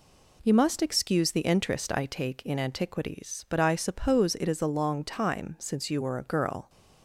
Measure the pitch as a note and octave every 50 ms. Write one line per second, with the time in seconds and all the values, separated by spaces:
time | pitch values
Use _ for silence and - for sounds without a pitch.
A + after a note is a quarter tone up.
0 | _ _ - - - _ _ _ - A3 G#3+ A3+ C4+ E4 - - E4 D4+ - -
1 | - - F#3+ F3 E3 - - E3 - - E3+ F#3+ - - - - - - - -
2 | C#3 C3+ - - C#3+ B2+ C3 - - - C#3+ C#3 C3+ C3 C3 - - - - F3
3 | D3+ - - - - - - - - _ E3 D#3+ D#3+ D#3+ E3 E3 - - F3+ -
4 | - C#4 C4+ B3+ F3 E3+ E3+ - F#3 E3+ D#3 - E3 D#3 D3 D3+ D3+ D3+ D3+ C#3+
5 | D3+ - - - A3+ F3+ - - - - D#3 _ - - - C#3 - - D3+ C#3+
6 | C3+ C3 B2+ B2+ C3 - - D#3 B2+ - - - - _ _ _ _ _ _ _